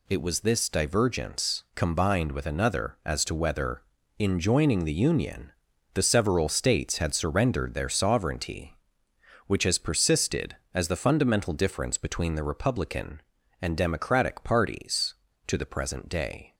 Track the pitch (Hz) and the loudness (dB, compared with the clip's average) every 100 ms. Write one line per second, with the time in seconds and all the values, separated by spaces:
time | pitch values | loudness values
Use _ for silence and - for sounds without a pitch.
0 | _ 92 85 82 110 117 - 85 76 95 | _ -2 -2 0 0 0 0 -2 0 2
1 | 123 - 55 - - - _ - 87 80 | 0 -2 -8 -6 -4 -4 _ -4 -2 2
2 | 95 95 78 69 73 76 117 76 53 - | 2 2 0 -4 -4 0 0 0 -6 -8
3 | - 76 - 80 80 76 65 65 _ _ | -4 -2 -2 0 0 0 -4 -6 _ _
4 | _ _ 104 92 92 131 156 98 80 76 | _ _ 0 2 2 4 4 2 0 2
5 | 135 156 71 - - _ _ _ _ 98 | 2 2 0 -8 -16 _ _ _ _ -2
6 | - 120 104 87 78 - 131 90 64 - | 4 4 6 4 2 2 2 2 0 -2
7 | 78 - 85 85 127 78 64 69 67 - | -2 -2 0 2 2 0 -4 -4 -2 0
8 | 98 117 82 62 - 95 - - _ _ | 2 2 0 -4 -8 -12 -14 -20 _ _
9 | _ _ _ - - 98 95 - - 80 | _ _ _ -20 -2 2 2 0 -2 0
10 | - 160 - 64 - - _ - 87 175 | 2 2 2 -2 -6 -14 _ -4 0 0
11 | - 165 127 104 92 78 95 - 62 - | 2 4 4 2 0 0 0 0 -4 -4
12 | - - 85 78 73 73 135 120 80 - | -4 -2 0 0 -2 -2 -2 -2 -4 -4
13 | 50 - _ _ _ _ 90 82 87 80 | -8 -14 _ _ _ _ -4 0 0 0
14 | - 127 90 - - 117 82 - - - | 0 2 2 -4 0 2 2 -4 -6 -4
15 | - - _ _ - 80 69 - 69 67 | -4 -8 _ _ -4 -4 -2 -4 -6 -6
16 | - 85 60 50 - | -6 -4 -4 -8 -16